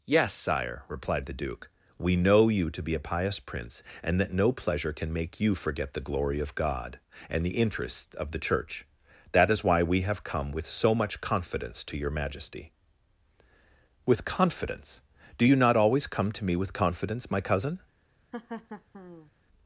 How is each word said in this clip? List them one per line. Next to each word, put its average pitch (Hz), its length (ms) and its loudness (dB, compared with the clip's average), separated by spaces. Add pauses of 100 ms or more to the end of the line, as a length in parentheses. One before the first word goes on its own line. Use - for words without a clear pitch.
"Yes, 135 280 4
sire," 62 540 0
replied 71 380 -4
the - 80 -10
duke, 65 360 -8 (280)
"we 90 180 2
know 101 340 6
you 92 220 0
to - 120 -8
be 82 120 -2
a 73 120 -6
pious 92 320 -2
prince, - 440 -8 (180)
and 85 180 0
that 95 140 -2
no 98 180 4
pleasure 78 420 -2
can 80 200 -4
make 82 260 -6
you 104 140 2
forget 73 400 -4
the 73 80 -4
glory 71 380 -2
of 73 160 -6
God 64 440 -4 (300)
and 82 160 -2
the 90 120 -2
interests - 580 -2
of 76 160 -6
the 73 80 -6
Church. - 480 -2 (460)
That 90 180 6
is 107 120 0
why 87 200 4
we 90 180 2
have 101 220 -4
come 73 280 -4
with 78 160 -6
so - 280 4
much 113 260 -2
confidence - 640 -4
to - 120 -6
your 71 140 -2
majesty." 73 600 -6 (1300)
"With 123 200 4
confidence! - 760 -2 (360)
Do 120 80 4
you 131 120 8
not 120 200 6
always 113 320 4
come 104 240 -2
to 107 140 -4
me 87 100 2
with 95 180 -4
confidence, 98 560 -2
my 98 120 0
cousin?" 107 380 0 (1900)